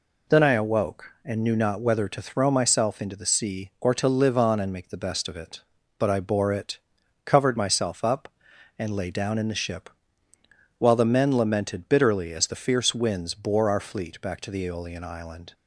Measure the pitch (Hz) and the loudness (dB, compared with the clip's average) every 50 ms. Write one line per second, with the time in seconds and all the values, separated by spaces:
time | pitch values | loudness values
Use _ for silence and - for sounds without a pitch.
0 | _ _ _ _ _ _ 151 156 151 143 127 110 110 107 110 110 95 78 - - | _ _ _ _ _ _ 4 6 6 6 4 2 0 0 0 0 0 -2 -6 -14
1 | - - _ _ _ - 113 110 110 117 113 110 110 104 101 101 117 120 113 107 | -20 -20 _ _ _ -6 -4 -2 0 0 2 2 0 0 -2 -2 0 0 0 0
2 | 104 92 - - - - - 135 131 143 139 131 123 - - 135 113 107 - - | 0 -4 -6 -10 -12 -8 -2 0 2 2 2 2 2 2 2 2 2 0 -2 -6
3 | 107 98 98 95 98 - - - 120 104 95 95 95 - _ _ - 123 123 - | -8 -8 -8 -6 -2 -2 -2 0 -2 -4 -6 -6 -10 -12 _ _ 0 0 2 2
4 | - 139 131 131 139 135 120 123 117 113 110 104 98 95 92 92 - _ - 87 | 2 2 2 4 2 4 4 4 4 4 2 0 0 -4 -4 -8 -8 _ -10 -8
5 | - 92 82 - - - 80 85 80 - - - _ _ _ _ _ _ _ _ | -6 -6 -4 -6 -6 -8 -10 -12 -14 -14 -16 -20 _ _ _ _ _ _ _ _
6 | 113 104 98 98 92 - 107 101 101 101 101 101 - - - - _ _ _ _ | 0 2 2 0 0 0 0 2 2 2 0 -2 -4 -10 -14 -14 _ _ _ _
7 | _ _ _ _ _ - - 143 135 135 120 117 104 95 - - 104 87 85 - | _ _ _ _ _ 4 4 6 6 4 0 0 -2 0 0 -2 -2 -4 -4 -2
8 | - 113 131 - _ - _ _ _ _ - - - _ _ - 117 107 104 101 | -2 -2 -2 -2 _ -20 _ _ _ _ -20 -20 -20 _ _ -8 -6 -4 -4 -4
9 | 92 90 90 101 101 104 110 110 107 110 107 - - - 90 82 _ - _ _ | -4 -4 -4 -4 -4 -2 -2 -2 -4 -4 -4 -4 -6 -6 -8 -10 _ -18 _ _
10 | _ _ _ _ _ _ _ _ _ _ _ _ _ _ _ _ 117 120 117 117 | _ _ _ _ _ _ _ _ _ _ _ _ _ _ _ _ 4 6 6 6
11 | 117 113 120 131 139 143 135 123 113 107 107 104 101 - - 90 85 _ 143 143 | 4 4 4 4 2 2 2 2 2 2 0 -2 -2 -4 -8 -12 0 _ 2 4
12 | 143 113 104 98 87 82 82 80 - - - - - - 127 127 117 - - 117 | 4 4 2 0 -4 -8 -4 -4 -4 -4 -4 -6 -2 -2 0 0 0 -2 -2 0
13 | 120 113 101 90 85 82 - - - 110 101 107 110 104 101 101 - - - 107 | -2 -2 -2 -4 -6 -8 -10 -8 -4 0 2 2 2 2 0 -2 -4 -6 -8 -8
14 | 87 82 - - - 98 87 - - - 98 98 92 90 85 85 87 87 85 85 | -8 -8 -12 -10 -8 -8 -8 -8 -10 -8 -6 -6 -6 -6 -6 -8 -10 -10 -10 -10
15 | 87 82 85 85 85 82 82 85 85 - _ _ _ | -10 -10 -12 -12 -12 -12 -14 -16 -16 -20 _ _ _